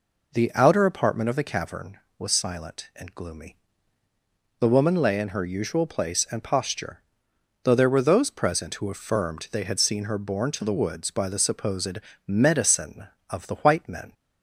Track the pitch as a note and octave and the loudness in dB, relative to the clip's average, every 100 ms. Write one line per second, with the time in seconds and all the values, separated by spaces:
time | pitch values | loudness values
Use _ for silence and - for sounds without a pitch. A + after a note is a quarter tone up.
0 | _ _ _ A#2 A#2 - C3+ G3 G3 - | _ _ _ -2 0 6 6 6 2 2
1 | A2+ - A2+ C3 C#3+ F#2+ E2+ F2+ F#2+ G2+ | 0 0 -2 -2 -4 -4 -4 -10 -12 -18
2 | _ _ F#2 - F#2+ F2 E2 - - - | _ _ -2 -2 -2 -8 -10 -14 -18 -18
3 | F2+ - F2 D#2+ E2 _ _ _ _ _ | -18 -12 -12 -12 -16 _ _ _ _ _
4 | _ _ _ _ _ _ A#2+ B2+ D3+ F3+ | _ _ _ _ _ _ 4 4 4 2
5 | B2 G2+ G#2 G2+ F2+ F#2+ G#2+ D#3+ E3 - | 2 0 -2 -4 -4 -4 -2 -2 -2 -4
6 | E2+ F2+ - A#2 - C#3 - - - - | -4 -2 -4 -6 0 -2 0 -8 -10 -16
7 | _ _ _ _ _ _ - A#2+ C3 C3+ | _ _ _ _ _ _ 2 6 6 4
8 | C3 G3+ C#4+ - F#2+ F2 D#2+ - G2+ G2+ | 4 4 2 -2 0 0 -6 -8 -8 -8
9 | - A2 E2+ D#2+ - A2 F#2+ G2 - G#2 | -2 0 0 -6 -8 -6 -4 0 0 0
10 | G#2 G#2 G2+ G2 B2+ - G#3+ F#3+ F#2 D#2+ | -4 -6 -4 -2 -2 -2 -2 0 -2 -4
11 | - - F#2+ G2 - A2+ G#2+ F#2+ F#2+ F#2+ | -6 -4 -4 0 -2 0 -4 -4 -6 -8
12 | - - - G2+ C#3+ D#3+ A2 - D#2 - | -14 -16 -2 4 4 4 2 2 0 -16
13 | - _ _ F#2 - F#2 D3+ D#3+ - F2 | -20 _ _ -10 -8 2 4 4 -2 -12
14 | - _ _ _ | -14 _ _ _